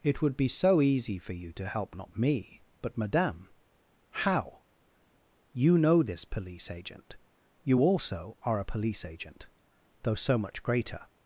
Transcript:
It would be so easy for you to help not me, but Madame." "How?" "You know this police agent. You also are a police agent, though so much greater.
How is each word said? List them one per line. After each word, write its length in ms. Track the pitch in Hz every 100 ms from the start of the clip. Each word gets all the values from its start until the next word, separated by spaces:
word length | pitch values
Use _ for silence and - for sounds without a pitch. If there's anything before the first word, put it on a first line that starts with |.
It 180 | 147 135
would 140 | 151
be 120 | 139 131
so 340 | - 185 180
easy 360 | 143 135 120 95
for 160 | -
you 180 | 90 85
to 140 | - 95
help 280 | 110 98
not 220 | 87 95 98
me, 460 | 127 135 - - _ _
but 160 | - -
Madame." 560 | 104 151 175 85 95 _ _ _ _ _ _
"How?" 520 | - 196 180 - - _ _ _ _ _ _ _ _ _
"You 240 | 123 147 175
know 260 | 156 170
this 220 | 120 85
police 460 | - - 92 90 -
agent. 460 | 87 - - _ - _ _ _ _
You 180 | 139 127
also 580 | 156 196 - 87 90 -
are 180 | - 107
a 40 |
police 400 | 98 107 113 104
agent, 440 | 85 80 - - - _ _ _ _ _
though 120 | 120
so 220 | 107 - 120
much 260 | 101 -
greater. 440 | - 123 - - - _